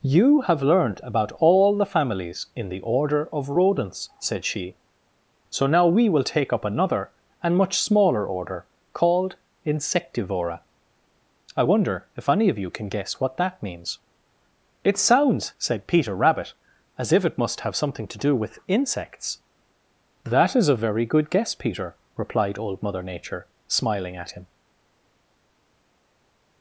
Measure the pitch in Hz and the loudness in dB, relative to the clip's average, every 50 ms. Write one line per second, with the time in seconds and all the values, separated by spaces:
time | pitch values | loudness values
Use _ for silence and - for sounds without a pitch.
0 | - 131 135 170 233 277 294 294 233 - 165 139 135 139 170 190 151 113 95 - | 0 4 4 6 6 6 6 4 4 2 0 2 4 2 4 4 2 0 -2 -6
1 | - 127 104 113 107 104 - - 160 165 185 190 196 202 208 202 202 - - 170 | -10 -4 -2 -2 -2 -2 -2 2 4 6 6 6 4 4 4 2 -2 0 0 -2
2 | 143 127 104 95 90 85 82 - - _ _ 127 107 92 90 95 - - 113 135 | 0 0 -2 -4 -6 -8 -10 -12 -14 _ _ -8 -6 -6 -8 -8 -4 -2 -2 0
3 | 151 143 147 147 156 - - 151 135 139 139 175 185 196 196 151 113 92 - - | 0 0 -2 -2 -2 -4 -6 -6 -6 -2 0 2 2 2 2 0 -4 -6 -8 -14
4 | - - _ _ - - 113 98 - - - 107 90 90 - _ _ _ _ _ | -16 -16 _ _ -6 -4 -4 -4 -4 -6 -6 -6 -8 -8 -12 _ _ _ _ _
5 | _ _ _ _ _ _ _ _ _ _ - - 139 139 156 175 180 170 170 220 | _ _ _ _ _ _ _ _ _ _ -2 0 2 4 4 4 4 4 4 4
6 | 240 220 165 143 127 - - 156 139 - - 110 - 104 101 135 185 190 - 101 | 4 4 4 2 0 0 -2 -2 0 0 -2 -2 -2 -2 0 0 0 0 0 -4
7 | 95 - _ _ _ _ _ _ - 170 175 185 190 185 - - - - 208 208 | -4 -6 _ _ _ _ _ _ -2 0 2 2 2 0 0 -4 -2 2 2 4
8 | 202 180 131 107 101 - 95 92 87 82 95 87 - _ _ _ _ _ _ - | 4 4 2 0 -2 -2 -4 -6 -6 -6 -8 -10 -10 _ _ _ _ _ _ 0
9 | 170 175 175 180 185 190 - _ _ _ _ _ _ 156 151 156 - - - 170 | 2 2 2 2 -2 -4 -8 _ _ _ _ _ _ -2 -2 -2 -4 -2 -4 -4
10 | - _ - 123 101 92 98 90 87 85 85 87 _ _ _ _ _ _ _ _ | -4 _ -6 -6 -4 -2 -2 -2 -2 -4 -6 -8 _ _ _ _ _ _ _ _
11 | _ _ _ _ _ _ _ _ _ - - - 123 127 190 226 185 117 95 90 | _ _ _ _ _ _ _ _ _ -8 -2 -2 2 2 4 2 2 0 -2 -4
12 | - _ _ - - - 147 196 226 196 117 104 95 87 - - 110 98 - 104 | -6 _ _ -4 0 0 2 2 2 0 0 0 -6 -6 -6 -8 -8 -6 -4 -6
13 | 95 - - - 131 131 - - 175 185 - _ - 95 87 87 87 - - _ | -6 -6 -4 -4 -4 -4 -2 -4 -4 -4 -4 _ -10 -10 -10 -10 -12 -12 -12 _
14 | _ _ _ _ _ _ _ _ _ _ _ _ _ _ _ _ _ 190 196 - | _ _ _ _ _ _ _ _ _ _ _ _ _ _ _ _ _ 0 0 0
15 | - - 240 269 294 277 175 110 - - - _ - - 120 107 - - - 170 | 2 4 4 4 4 2 2 0 -2 -8 -10 _ -4 -4 -4 -4 -2 0 0 2
16 | 127 110 98 92 123 160 156 - 87 - - _ _ _ _ _ _ _ _ - | 2 0 -2 2 2 2 2 0 -6 -10 -14 _ _ _ _ _ _ _ _ -8
17 | 127 104 160 202 180 170 - - 120 120 - - - 110 101 - 151 143 - - | 0 2 2 2 2 0 -2 -2 -4 -4 -4 -6 -6 -6 -4 -2 -4 -4 -4 -6
18 | 110 - - 104 - 147 143 113 107 - - - _ - 185 240 285 - - 101 | -10 -10 -8 -2 0 0 2 2 -2 -4 -8 -16 _ -2 0 0 0 -2 -4 -6
19 | 87 - - _ - - - _ _ _ _ _ _ _ _ _ _ _ _ _ | -8 -8 -12 _ -10 -10 -10 _ _ _ _ _ _ _ _ _ _ _ _ _
20 | _ _ _ _ _ 120 120 131 170 185 - 254 190 147 131 107 110 110 104 113 | _ _ _ _ _ 0 2 4 4 4 4 4 4 4 2 2 0 0 0 0
21 | 120 117 - 156 151 - - 196 233 - - _ - 117 90 - 95 87 - _ | 0 2 2 2 2 2 0 -2 0 -2 -8 _ -4 -4 -4 -4 -8 -8 -10 _
22 | _ _ _ - 104 - - 120 104 101 101 - 113 104 95 92 - 101 95 92 | _ _ _ -8 -8 -2 0 0 0 0 -2 -6 -6 -6 -6 -4 -4 -4 -4 -4
23 | 90 92 90 87 - - 98 90 - _ _ _ _ _ - - 131 117 104 101 | -6 -6 -10 -10 -10 -10 -10 -10 -10 _ _ _ _ _ -4 -2 0 -2 -2 -2
24 | 92 90 90 90 87 - - 95 95 _ _ _ _ _ _ _ _ _ _ _ | -4 -6 -8 -10 -12 -12 -14 -16 -18 _ _ _ _ _ _ _ _ _ _ _
25 | _ _ _ _ _ _ _ _ _ _ _ _ _ _ _ _ _ _ _ _ | _ _ _ _ _ _ _ _ _ _ _ _ _ _ _ _ _ _ _ _
26 | _ _ _ _ _ _ _ _ _ _ _ _ | _ _ _ _ _ _ _ _ _ _ _ _